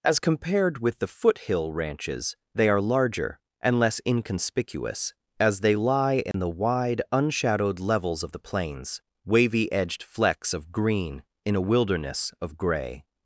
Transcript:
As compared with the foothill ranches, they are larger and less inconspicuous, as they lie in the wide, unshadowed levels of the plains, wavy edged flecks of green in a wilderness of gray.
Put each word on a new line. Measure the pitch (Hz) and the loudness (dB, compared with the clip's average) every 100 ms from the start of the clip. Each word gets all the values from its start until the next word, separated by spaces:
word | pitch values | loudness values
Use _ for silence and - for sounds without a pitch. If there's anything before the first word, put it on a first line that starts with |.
As | - 156 | 2 2
compared | 170 156 165 202 185 135 | 0 0 0 0 0 0
with | 117 - | -2 -2
the | - | -8
foothill | - 233 - - 90 80 | 2 0 0 -2 0 0
ranches, | 78 78 71 - 64 - - _ | -2 -4 -6 -6 -6 -6 -10 _
they | - 110 | 2 4
are | 101 | 4
larger | 104 131 127 - 65 - _ _ | 2 2 0 -2 -6 -8 _ _
and | 123 120 | 0 4
less | 117 - | 2 0
inconspicuous, | - 120 - 92 - - 120 69 58 - - _ _ _ | 0 0 0 -4 -2 -4 -4 -6 -6 -6 -8 _ _ _
as | 110 95 | 2 4
they | 107 | 2
lie | 104 117 135 135 131 | 4 2 2 2 0
in | - 95 | -2 -4
the | 87 | -4
wide, | 85 110 127 123 117 - | -2 0 0 -2 -2 0
unshadowed | 127 151 - 127 104 101 90 | 0 0 0 0 2 0 0
levels | 95 110 87 82 | 0 0 0 -2
of | 85 | -6
the | - | -10
plains, | - 101 82 69 71 - _ _ | -4 -2 -2 -6 -10 -12 _ _
wavy | - 113 120 113 107 | 2 4 4 2 0
edged | 98 90 - | 0 -2 -6
flecks | - - 107 80 - | -10 0 2 2 -4
of | 85 78 | -4 -4
green | 87 107 104 85 69 _ _ | -2 0 0 -2 -8 _ _
in | 107 | -2
a | 101 92 | 0 2
wilderness | 120 107 90 69 - - _ | 2 2 0 -2 -6 -6 _
of | 85 76 | -10 -2
gray. | 90 78 64 65 _ _ | 0 0 -4 -10 _ _